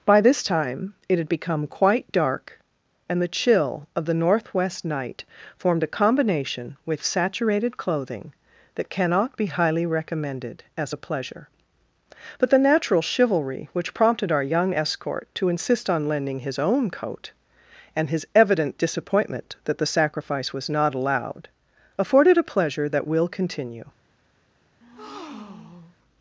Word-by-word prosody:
By 205 -1 +8
this 245 +6 +5
time 165 +2 -2
it 185 - +3
had 165 -2 -3
become 160 -2 -2
quite 200 - +2
dark, - - -1 0.5
and 175 0 -1
the 175 - +1
chill 175 -4 +2
of 170 - -2
the 165 0 0
northwest 185 +1 0
night 140 -7 -5 0.3
formed 170 -3 +1
a - - 0
combination 175 - 0
with 155 -2 -4
saturated 205 +5 0
clothing 130 - -5 0.4
that - - -5
cannot 190 +7 0
be 215 - 0
highly 170 -1 +1
recommended 155 -7 -5
as - - -4
a - - -5
pleasure; - - -8 0.9
but 255 0 +1
the 265 - +8
natural 275 - +4
chivalry 160 - 0
which 175 -1 -4
prompted 220 -5 +3
our 145 -2 +2
young 170 +6 +1
escort 155 -4 -3
to 185 - 0
insist 215 +6 0
on 155 -4 0
lending 140 -3 -3
his 135 0 -6
own 240 +1 +2
coat, - - -10 0.6
and 155 -2 -1
his 160 -2 -3
evident 200 -10 +5
disappointment 195 +5 -2
that 150 - -2
the 155 - 0
sacrifice 150 -4 -1
was 135 -1 -6
not 150 -1 +1
allowed, 130 -1 -3 0.5
afforded 280 - +6
a 335 - +5
pleasure 150 - -1
that 145 -1 -1
will 165 +2 +1
continue. 145 - -6
170 Hz, 140 wpm, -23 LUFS, 150-200 Hz, 0.9 s, By